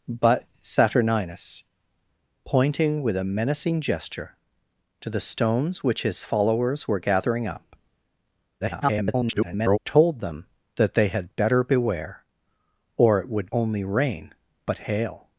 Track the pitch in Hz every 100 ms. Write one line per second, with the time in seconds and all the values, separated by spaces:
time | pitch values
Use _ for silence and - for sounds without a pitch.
0 | - 117 117 123 - _ - - 117 131
1 | 113 113 87 85 - - _ _ _ _
2 | _ _ _ _ - 135 139 147 156 151
3 | 131 92 95 101 117 147 175 165 139 87
4 | - - 78 _ _ _ _ _ _ _
5 | 120 107 - - 113 117 156 185 135 110
6 | 110 101 - 110 104 113 123 147 - 98
7 | 101 95 127 117 110 80 _ - _ _
8 | _ _ _ _ _ _ 107 - 143 107
9 | 101 127 120 107 92 101 110 101 - 147
10 | 170 135 98 76 - _ _ - 107 -
11 | 104 107 90 - 107 127 123 131 120 85
12 | 80 - _ _ _ _ _ _ _ -
13 | 117 101 90 107 95 120 113 104 98 101
14 | 139 85 85 _ _ _ - - - 107
15 | 110 80 _